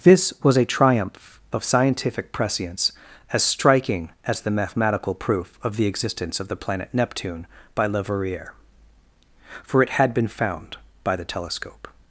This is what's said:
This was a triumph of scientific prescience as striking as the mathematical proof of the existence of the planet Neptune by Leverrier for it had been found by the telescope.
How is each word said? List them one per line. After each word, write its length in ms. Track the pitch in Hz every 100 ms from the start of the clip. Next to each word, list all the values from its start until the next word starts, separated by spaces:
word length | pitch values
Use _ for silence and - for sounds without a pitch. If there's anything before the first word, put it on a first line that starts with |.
This 300 | 175 185 - -
was 160 | 139 131
a 80 |
triumph 720 | 117 - 135 120 95 - - - _
of 100 | 110
scientific 680 | - 123 135 127 131 113 -
prescience 600 | - 107 - 90 87 - - - - -
as 100 | 113
striking 640 | - - 143 135 131 95 82 _
as 160 | - 113
the 100 | 110
mathematical 640 | 104 95 - 110 101 -
proof 440 | 92 - 98 87 -
of 140 | 117 107
the 80 |
existence 540 | 104 98 110 - 85 -
of 80 | 98
the 80 |
planet 340 | 98 - 95 95
Neptune 540 | 123 120 - 95 85 85 - -
by 120 | - 107
Leverrier 640 | 101 98 98 95 87 80 - _ _ - _ _ _ _ _ - -
for 180 | - 135
it 100 | 127
had 220 | - 131
been 140 | 120 113
found 500 | - 107 85 - - - _
by 120 | 95
the 100 | 92
telescope. 600 | 85 92 87 - - - - - _